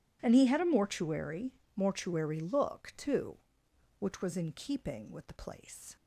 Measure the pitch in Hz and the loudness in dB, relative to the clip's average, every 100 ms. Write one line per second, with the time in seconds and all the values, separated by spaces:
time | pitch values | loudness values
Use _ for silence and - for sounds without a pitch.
0 | _ _ 240 240 262 294 349 262 202 - | _ _ 6 8 8 4 4 4 2 -2
1 | 160 151 147 160 254 _ _ - 196 - | -2 -2 -4 -6 -10 _ _ -2 0 0
2 | 190 165 151 156 165 277 - - - - | -4 -2 -2 -4 0 0 0 -4 -16 -10
3 | - 226 - - _ _ _ _ _ _ | 0 0 -2 -12 _ _ _ _ _ _
4 | 196 - 185 180 160 - - 285 - 113 | -6 -4 -6 -4 -6 -8 -6 -6 -6 -10
5 | 104 156 - - - - - - - - | -12 -16 -16 -14 -14 -14 -18 -18 -18 -20